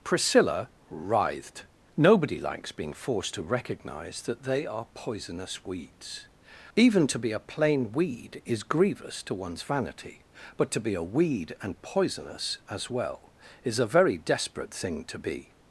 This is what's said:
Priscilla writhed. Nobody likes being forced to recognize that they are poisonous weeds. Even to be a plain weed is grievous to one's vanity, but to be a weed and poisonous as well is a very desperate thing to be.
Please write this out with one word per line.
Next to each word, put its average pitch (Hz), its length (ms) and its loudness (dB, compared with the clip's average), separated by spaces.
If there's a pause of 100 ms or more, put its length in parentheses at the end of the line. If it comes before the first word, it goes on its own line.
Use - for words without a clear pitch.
Priscilla 123 640 4 (200)
writhed. 80 760 -2 (280)
Nobody 156 440 6
likes 71 320 -6
being 76 220 -8
forced - 420 -4
to 98 80 -6
recognize 85 800 -6
that 120 200 -4
they 135 220 -2
are 113 280 -8
poisonous 92 720 -8
weeds. - 640 -12 (480)
Even 208 320 8
to 127 120 0
be 113 120 -2
a 107 80 -2
plain 147 520 2
weed 156 520 -4
is 113 200 -2
grievous - 600 0
to - 120 -6
one's 87 280 -8
vanity, 104 600 -4 (340)
but 143 140 0
to - 80 -2
be 107 160 -2
a 85 80 -2
weed 113 580 0
and 95 200 -6
poisonous - 760 -2 (100)
as 101 200 -6
well 113 440 -4 (300)
is 117 160 0
a 123 60 4
very 139 320 4
desperate - 560 -4
thing 78 320 -6
to - 140 -10
be. - 340 -8 (160)